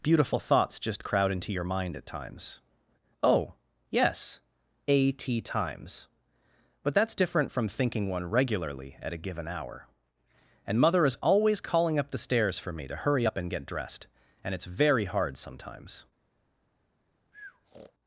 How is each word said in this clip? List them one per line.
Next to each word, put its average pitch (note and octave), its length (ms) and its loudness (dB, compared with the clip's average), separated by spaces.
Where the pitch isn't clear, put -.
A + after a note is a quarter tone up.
"Beautiful D3 360 4
thoughts - 400 4
just - 240 -4
crowd G2 280 4
into F#2+ 220 -2
your F2+ 100 0
mind F#2 320 -2
at - 120 -10
times." - 520 -8
"Oh, G3+ 320 4
yes, - 480 0
A C#3 240 4
T A#2+ 300 -2
TIMES. F2 680 -4
But C#3+ 140 -2
that's G#3+ 180 2
different - 380 0
from A2+ 180 -2
thinking A2 400 0
one F2+ 220 -2
REGULARLY E2+ 720 0
at D#2 100 -6
a E2+ 60 -6
given E2 300 -6
hour. C#2+ 400 -8
And G#2 140 0
mother E3 260 4
is B2+ 120 2
always G#3 420 2
calling E3 400 2
up C#3 120 -4
the B2 60 -4
stairs G#2+ 400 0
for - 140 -6
me D2+ 160 -8
to C#2 80 -6
hurry C3+ 320 2
up G#2+ 140 2
and F2 140 -2
get D#2 160 -4
dressed, D2+ 400 -8
and G2 100 -4
it's F2+ 120 -6
VERY A#2 400 2
hard F2+ 320 -2
sometimes." - 680 -12